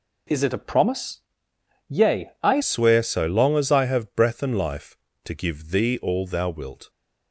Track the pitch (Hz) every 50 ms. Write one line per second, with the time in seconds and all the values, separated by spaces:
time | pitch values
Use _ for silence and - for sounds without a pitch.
0 | _ _ _ _ _ - 151 131 139 127 127 107 _ - - 135 151 220 269 -
1 | - - - _ _ _ _ _ _ _ _ _ _ _ _ _ _ _ 135 165
2 | 220 190 127 95 87 - _ _ - 185 262 294 277 - - - 117 113 113 117
3 | 113 - - 90 82 82 90 107 127 143 151 151 139 139 151 139 131 123 131 123
4 | 110 _ _ - 113 117 113 - 143 131 120 101 85 76 71 73 - - _ _
5 | _ _ _ _ _ - 85 - - 85 78 73 78 78 90 98 113 120 127 -
6 | - 90 90 92 95 92 90 85 90 90 82 78 69 67 62 _ - - _ _
7 | _ _ _ _ _ _